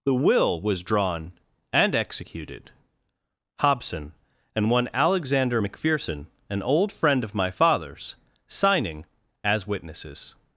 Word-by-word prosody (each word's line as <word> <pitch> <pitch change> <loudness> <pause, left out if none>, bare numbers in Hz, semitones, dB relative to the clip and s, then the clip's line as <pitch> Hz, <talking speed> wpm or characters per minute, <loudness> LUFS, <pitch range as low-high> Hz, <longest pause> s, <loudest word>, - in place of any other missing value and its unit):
The 135 -1 +2
will 125 -8 +3
was 100 -2 -1
drawn 90 -4 -1 0.4
and - - +4
executed, - - -5 0.9
Hobson 125 - 0 0.4
and 110 +1 +1
one 125 0 +2
Alexander 135 -6 +2
McPherson, 100 - -2 0.2
an 100 -1 -3
old 165 - +2
friend 140 -5 +2
of 110 0 -8
my 95 -3 0
father's, 90 - +1 0.3
signing 175 - +1 0.4
as 105 -1 +1
witnesses. 85 -6 -6
110 Hz, 115 wpm, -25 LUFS, 90-140 Hz, 0.9 s, and